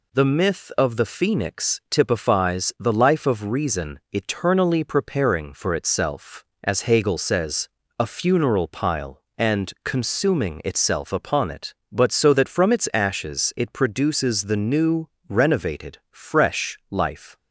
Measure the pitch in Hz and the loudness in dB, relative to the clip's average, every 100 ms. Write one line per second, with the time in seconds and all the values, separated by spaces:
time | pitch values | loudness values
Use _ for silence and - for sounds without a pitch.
0 | _ - 139 147 196 185 - - 131 113 | _ 2 2 4 2 0 -4 0 2 2
1 | 113 - 190 165 92 - - - _ - | -2 0 0 0 -2 -4 -6 -6 _ 0
2 | 135 117 - 101 90 92 - - 107 107 | 2 0 2 2 2 0 -4 -4 -2 4
3 | 131 156 143 110 104 127 147 90 78 69 | 4 4 0 -2 -2 -4 -2 -4 -6 -10
4 | _ 101 - - 175 185 180 165 151 143 | _ -6 -6 -2 2 4 2 0 0 -2
5 | - 135 135 85 73 73 98 82 - - | 0 0 2 0 -4 -6 -2 -2 -2 -2
6 | 82 69 - - _ _ - 101 - 117 | -2 -4 -14 -20 _ _ -4 -4 2 2
7 | 101 82 - 98 80 - - _ _ - | 2 -2 0 -2 -2 -6 -8 _ _ -6
8 | 113 - 175 185 143 104 82 - 92 78 | -6 -2 0 2 2 2 -2 -2 -2 -2
9 | 69 - _ - 113 104 95 - - 131 | -6 -14 _ -2 0 0 -2 -8 -6 -4
10 | 117 - 196 175 98 76 - - - 82 | -4 -2 0 0 -2 -4 -6 -2 -2 -2
11 | 71 92 - 143 95 73 - _ _ 107 | -2 -6 -2 -2 -2 -6 -14 _ _ 0
12 | 123 - 151 135 131 - 190 240 - 113 | 0 4 4 4 2 2 2 2 0 0
13 | 101 - 78 69 - - 120 - 127 107 | -2 -4 -6 -4 -4 -4 -6 -2 -2 0
14 | 147 147 127 107 101 107 107 147 160 165 | -2 0 -2 -2 -2 -2 0 0 2 0
15 | 160 _ _ 101 147 127 85 73 73 - | -4 _ _ 2 4 2 -2 -6 -12 -16
16 | _ - - 156 117 - - - _ 95 | _ -20 -2 2 2 0 -8 -10 _ -2
17 | 78 76 - - _ | -2 -4 -20 -20 _